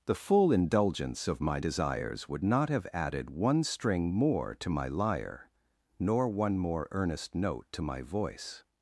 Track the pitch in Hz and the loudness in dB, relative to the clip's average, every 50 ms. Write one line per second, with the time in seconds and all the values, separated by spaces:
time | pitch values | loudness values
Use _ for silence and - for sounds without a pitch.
0 | _ - 107 - - - 196 202 196 170 127 92 90 80 - 104 104 98 80 - | _ 0 -2 -2 2 4 6 6 8 6 6 6 4 4 4 4 4 4 2 -2
1 | 69 65 60 - - 92 80 - 73 78 73 71 76 82 71 92 80 71 67 - | -4 -4 -4 -4 -2 -4 -2 0 0 0 0 0 -2 -2 0 0 0 0 0 -2
2 | 62 55 57 - - - 71 73 87 98 120 135 151 147 147 123 90 - - 87 | -4 -6 -8 -10 -8 -8 -4 0 2 2 2 2 2 0 -2 -4 -4 -4 -6 -4
3 | 80 71 71 69 58 - 67 78 98 127 147 160 156 - - - - 117 95 87 | -4 -2 -4 -6 -6 -6 -4 -2 0 2 2 2 0 -2 -4 -2 0 0 2 2
4 | 85 87 90 104 135 156 127 82 62 52 57 _ - 90 82 71 67 65 69 85 | 0 0 2 2 2 2 2 0 -2 -4 -8 _ -4 -2 -2 0 -2 -2 -2 -2
5 | 104 110 95 65 52 50 50 - - _ _ _ _ _ _ _ _ _ _ _ | 0 0 -2 -2 -4 -8 -12 -14 -18 _ _ _ _ _ _ _ _ _ _ _
6 | 87 98 113 123 127 120 101 101 107 104 98 95 90 85 82 80 76 - - 95 | 0 2 2 2 2 0 0 0 2 2 2 2 0 0 -2 -2 -4 -4 -2 0
7 | 95 87 78 73 - - - 87 98 95 71 60 - _ - - 80 73 65 65 | 0 0 0 -2 -6 -6 -4 -2 -2 -2 -2 -4 -8 _ -8 -6 -4 -4 -4 -6
8 | 64 65 87 104 101 67 - - - - - - _ _ _ _ | -8 -6 -4 -2 -2 -4 -6 -10 -12 -14 -14 -16 _ _ _ _